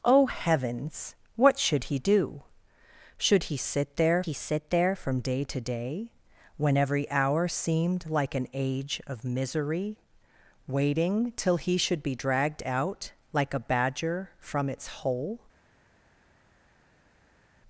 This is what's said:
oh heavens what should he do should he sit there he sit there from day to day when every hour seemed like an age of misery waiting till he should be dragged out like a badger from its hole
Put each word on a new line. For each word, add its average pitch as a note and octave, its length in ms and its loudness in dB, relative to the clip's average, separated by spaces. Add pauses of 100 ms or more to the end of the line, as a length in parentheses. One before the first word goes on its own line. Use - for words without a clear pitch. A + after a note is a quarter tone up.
oh C4+ 220 8
heavens C3 880 -2 (220)
what B3+ 240 6
should - 260 0
he C#3 140 -2
do E3+ 420 2 (760)
should G3 260 4
he D3 120 -4
sit - 400 -4
there E3+ 260 4
he E3 120 -4
sit - 380 -4
there F3+ 240 2
from C3 260 -2
day C3 240 -2
to C3+ 160 -6
day B2 520 -6 (440)
when C#3+ 220 4
every C#3+ 320 2
hour C#3+ 360 2
seemed E3+ 640 -2
like D3+ 240 -2
an B2+ 220 -2
age C3+ 520 -4
of B2 160 -8
misery D3 760 -2 (680)
waiting E3 720 2
till F3 200 2
he F3+ 200 0
should E3+ 260 0
be C3+ 120 -2
dragged C3+ 500 0
out C3 460 -4 (220)
like C#3+ 200 0
a C#3 60 -2
badger C#3+ 800 -2
from - 320 -2
its - 160 -10
hole C3+ 560 -4 (2250)